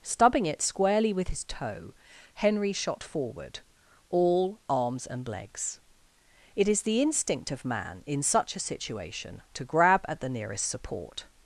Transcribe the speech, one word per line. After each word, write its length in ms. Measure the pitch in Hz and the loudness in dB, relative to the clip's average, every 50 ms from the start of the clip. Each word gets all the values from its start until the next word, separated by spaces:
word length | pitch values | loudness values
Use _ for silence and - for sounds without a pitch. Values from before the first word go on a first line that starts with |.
Stubbing 440 | - - - - 233 247 247 285 196 | -6 -8 4 6 6 6 6 4 0
it 160 | 156 - - | 0 0 -2
squarely 520 | - - - - 190 190 208 214 226 220 202 | -4 -4 2 2 4 4 4 4 2 2 2
with 140 | 185 180 - | 0 0 -2
his 140 | - - - | -2 -4 -6
toe, 500 | - - - 143 113 101 - - - - - - - - - - - _ | -10 -10 -8 -6 -8 -8 -8 -12 -16 -18 -20 -20 -20 -20 -20 -20 -20 _
Henry 380 | - 220 208 214 208 208 202 190 | 2 2 2 2 2 0 -2 -2
shot 300 | - - 185 143 - - | -2 -2 -4 -4 -6 -8
forward, 560 | - - 160 131 117 - - - - - - - _ _ _ _ _ - - _ _ | -6 -4 -4 -4 -4 -6 -10 -12 -12 -14 -16 -18 _ _ _ _ _ -20 -20 _ _
all 500 | - 175 180 175 175 180 185 185 214 - _ | 2 4 4 6 6 4 2 0 -2 -8 _
arms 380 | - 139 127 123 120 127 127 - | -2 0 0 0 0 -2 -4 -8
and 220 | - 131 127 127 | -8 -8 -8 -6
legs. 520 | 120 104 95 101 - - - - - - - _ _ - _ _ _ _ _ _ _ _ _ - - _ | -6 -8 -8 -10 -12 -10 -8 -6 -6 -8 -10 _ _ -20 _ _ _ _ _ _ _ _ _ -20 -10 _
It 120 | 226 196 | 0 2
is 140 | 202 214 202 | 4 2 2
the 200 | - 220 220 233 | 2 2 2 4
instinct 500 | 277 311 311 - - - 165 127 - - | 4 2 2 0 0 0 -2 -2 -2 -6
of 120 | 143 - - | -8 -6 -4
Man, 400 | 127 120 104 92 - 87 92 - | -4 -4 -2 -4 -8 -12 -12 -6
in 160 | 143 147 139 | -4 -2 0
such 340 | 143 - - 226 - - - | 0 4 2 2 2 0 -6
a 40 | 190 | -8
situation, 840 | - - - - - - 113 101 87 78 - - - - - 101 - _ - | -6 -6 -6 -8 -6 -8 -6 -8 -8 -8 -10 -10 -12 -12 -14 -16 -18 _ -12
to 100 | - 131 | -12 -8
grab 380 | - - 160 170 180 190 185 - | 0 4 6 8 8 6 4 2
at 120 | - 156 - | -4 -6 -4
the 100 | - 131 | -4 -4
nearest 400 | 127 117 107 104 107 - - - | -4 -4 -6 -6 -4 -4 -4 -4
support. 560 | - 123 - - - 92 85 - - - - - _ - _ | -4 -8 -8 -8 -8 -8 -8 -10 -12 -14 -14 -14 _ -20 _